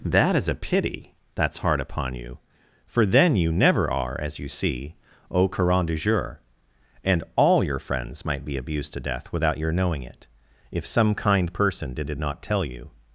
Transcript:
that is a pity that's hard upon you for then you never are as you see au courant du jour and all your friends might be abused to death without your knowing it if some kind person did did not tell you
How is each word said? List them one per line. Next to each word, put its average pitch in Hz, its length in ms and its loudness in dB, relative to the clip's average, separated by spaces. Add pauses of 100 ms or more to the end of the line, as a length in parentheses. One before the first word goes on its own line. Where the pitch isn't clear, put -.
that 101 320 4
is 104 140 2
a 71 60 0
pity - 580 -4 (220)
that's - 240 -2
hard 80 200 0
upon 67 360 -4
you 60 240 -10 (480)
for 113 180 2
then 131 300 4
you 82 160 4
never 117 380 2
are 64 300 -4
as 73 200 -6
you 71 100 -8
see 71 460 -4 (340)
au 92 180 2
courant 90 400 2
du 82 80 0
jour 80 460 -2 (640)
and 90 200 2 (120)
all 151 280 4
your 69 160 0
friends 64 460 -6
might 69 180 -2
be 69 140 -4
abused 71 360 -4
to 73 60 -6
death 64 320 -6
without 80 260 0
your 78 140 0
knowing 87 320 0
it - 240 -16 (440)
if 85 160 -2
some 110 260 2
kind 95 400 2
person 85 400 -2
did 73 160 -4
did 73 160 -4
not 73 240 -4
tell 101 220 0
you 60 260 -12 (240)